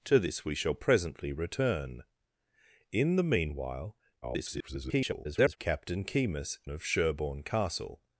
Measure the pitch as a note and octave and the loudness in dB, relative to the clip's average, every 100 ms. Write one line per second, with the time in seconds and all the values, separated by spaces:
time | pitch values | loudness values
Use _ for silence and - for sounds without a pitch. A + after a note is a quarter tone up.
0 | - C3+ F2 - D#2 D2+ D#2+ C#2+ - A#2 | 6 6 6 -4 -4 0 0 0 4 4
1 | E2+ - D2 C#2+ E2+ - C3 E2+ C2+ B1 | 2 -4 -6 -2 -4 0 0 0 -4 -10
2 | - _ _ _ _ _ _ _ _ G2 | -16 _ _ _ _ _ _ _ _ 0
3 | D3+ F#3 E3+ A2 D#2 C#2+ C2 C2 F#2 - | 2 2 4 2 2 -2 -4 -4 -8 -12
4 | _ _ A#1+ B1 - - - - - C#3 | _ _ -6 -4 -4 -8 -8 -8 -2 -2
5 | - - D2+ D2 C#3 - - D2+ - F2+ | 0 -4 -4 2 2 2 -2 -2 -2 -4
6 | F#2+ C#3+ B2 D2 C#2+ - - D2+ - F#2 | 0 0 0 -2 -6 -10 -8 -8 -2 2
7 | E2 D2+ D2+ C#2 - A2+ F#2 - G#1 - | 2 2 -4 -4 -2 0 0 -4 -8 -12
8 | _ | _